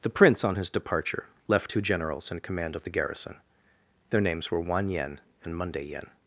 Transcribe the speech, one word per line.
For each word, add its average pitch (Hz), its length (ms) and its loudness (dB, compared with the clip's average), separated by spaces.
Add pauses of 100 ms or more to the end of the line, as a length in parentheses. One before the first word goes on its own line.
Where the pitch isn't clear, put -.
The - 60 0
prince, 160 340 6
on 98 120 2
his 92 160 -2
departure, - 540 -2 (220)
left 104 220 4
two - 140 0
generals 82 500 -2
in 85 80 -6
command 82 380 -4
of 82 80 -8
the 82 60 -6
garrison. - 440 -4 (760)
Their 110 100 4
names 82 280 0
were 85 120 0
Wan 87 300 0
yen 71 300 -4 (240)
and 85 120 -6
Monday 82 280 -4
yen. 73 240 -10 (180)